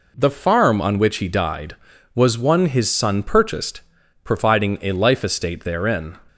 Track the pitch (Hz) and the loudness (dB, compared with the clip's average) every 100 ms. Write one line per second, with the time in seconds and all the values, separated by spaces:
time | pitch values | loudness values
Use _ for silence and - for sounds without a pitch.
0 | _ - 139 - 185 233 180 104 90 101 | _ 0 0 0 2 4 4 2 0 2
1 | 107 - 95 95 82 78 78 - - - | 0 0 -2 -2 -2 -6 -12 -16 -20 -20
2 | _ 117 127 113 127 170 180 131 107 - | _ 2 2 2 2 2 2 2 0 0
3 | 110 101 101 214 220 - - - _ _ | 0 -2 2 2 2 -4 -8 -12 _ _
4 | _ _ - 107 110 110 101 101 98 92 | _ _ -6 0 2 2 0 -2 -4 0
5 | 113 135 101 - 87 85 - 85 104 95 | 2 2 -2 -4 -6 -6 -6 -4 -4 -4
6 | 78 - - | -8 -16 -20